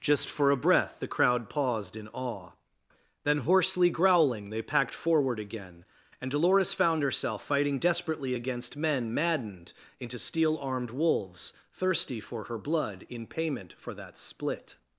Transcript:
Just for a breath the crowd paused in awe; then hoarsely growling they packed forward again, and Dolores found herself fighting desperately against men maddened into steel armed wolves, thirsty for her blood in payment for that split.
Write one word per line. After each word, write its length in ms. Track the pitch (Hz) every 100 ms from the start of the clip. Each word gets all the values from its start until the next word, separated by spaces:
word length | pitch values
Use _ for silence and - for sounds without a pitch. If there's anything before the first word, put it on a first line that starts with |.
Just 300 | - 147 -
for 180 | - 143
a 80 | 135
breath 420 | 151 160 98 -
the 80 | 123
crowd 400 | - 135 120 107
paused 480 | 147 135 113 98
in 120 | 110 107
awe; 460 | 123 127 104 87 - _ _ _ _ _ _
then 220 | 147 147
hoarsely 460 | 127 185 - 180 175
growling 580 | 147 190 180 147 113 101
they 140 | 110
packed 320 | 110 147 135
forward 440 | - 165 160 135 110
again, 460 | 104 104 92 87 - _ _ _
and 120 | 131
Dolores 420 | 143 175 196 185
found 300 | - 170 160
herself 400 | 143 - 123 110
fighting 340 | - 143 143 139
desperately 560 | 170 170 - 147 135
against 460 | 123 120 123 123 147
men 360 | 156 139 113
maddened 600 | 123 170 156 110 92 85 - - _
into 180 | 120 117
steel 380 | - 165 160 156
armed 280 | 139 127 120
wolves, 640 | 123 165 127 95 90 - - _
thirsty 520 | - 185 170 - 117
for 220 | - 117
her 140 | 107 113
blood 480 | 117 160 120 92 -
in 160 | 120 113
payment 480 | - 165 123 92
for 200 | - -
that 220 | 98 92 -
split. 640 | - - 147 120 - - _